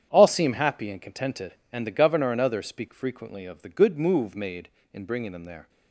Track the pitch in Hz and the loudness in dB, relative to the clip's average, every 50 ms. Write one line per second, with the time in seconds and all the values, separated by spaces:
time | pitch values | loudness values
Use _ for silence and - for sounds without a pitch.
0 | _ _ - 175 208 - - - 170 135 113 113 147 147 - - 110 104 98 90 | _ _ 8 8 8 8 8 0 0 0 0 0 -2 -2 -2 -4 -10 -10 -10 -12
1 | - 101 - - 135 135 123 - 95 85 - _ _ _ - 120 117 110 - - | -14 -16 -10 -6 -6 -6 -6 -8 -12 -12 -12 _ _ _ -10 -8 -8 -6 2 4
2 | 147 160 160 160 139 123 120 117 131 131 113 101 95 - - - 110 - - - | 4 4 4 0 0 -2 0 0 -2 -2 -2 -4 -8 -10 -10 -12 -12 -12 -10 -8
3 | - 131 123 - 117 110 101 98 92 92 87 92 - 98 - - 196 226 165 143 | -8 -8 -8 -8 -14 -14 -12 -12 -12 -12 -14 -14 -16 -14 4 4 4 4 4 0
4 | 156 175 190 151 117 98 90 101 104 95 90 87 82 - _ _ _ _ - 101 | 0 2 2 2 0 -2 -6 -8 -8 -6 -8 -10 -12 -16 _ _ _ _ -16 -14
5 | 98 90 117 123 117 104 90 87 85 87 85 78 76 _ _ _ _ _ | -8 -6 -6 -6 -6 -8 -10 -12 -14 -14 -16 -16 -18 _ _ _ _ _